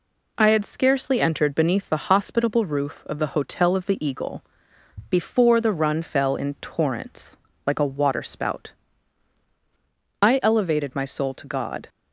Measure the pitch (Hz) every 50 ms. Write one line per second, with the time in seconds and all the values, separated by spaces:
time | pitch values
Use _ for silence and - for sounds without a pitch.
0 | _ _ _ _ _ _ _ - 214 214 220 214 208 - - - 262 262 269 262
1 | - - 269 214 143 160 156 - 151 147 143 - 160 170 185 196 - - 160 147
2 | - - 190 202 - - - 240 233 226 220 233 214 160 151 143 143 143 - -
3 | - - - 147 156 143 - 151 139 - - - 180 175 185 190 180 - 196 -
4 | 156 143 131 - - - - - _ _ _ _ _ _ _ _ _ _ _ -
5 | - - - 175 - - _ 254 247 233 233 233 220 226 190 151 156 151 151 160
6 | 165 - - 139 139 135 139 - 139 143 143 _ - - - - 160 135 123 104
7 | - - _ - - - - _ _ _ _ _ _ - 143 - 147 139 135 143
8 | 143 139 - 135 131 - - _ - 104 - - _ - _ _ _ _ _ _
9 | _ _ _ _ _ _ _ _ _ _ _ _ _ _ _ _ _ _ _ _
10 | _ _ _ _ 202 220 262 269 - 220 226 226 196 165 156 151 147 135 - 139
11 | 135 139 - - 139 135 135 - - 139 - 135 120 98 65 - - - _ _
12 | _ _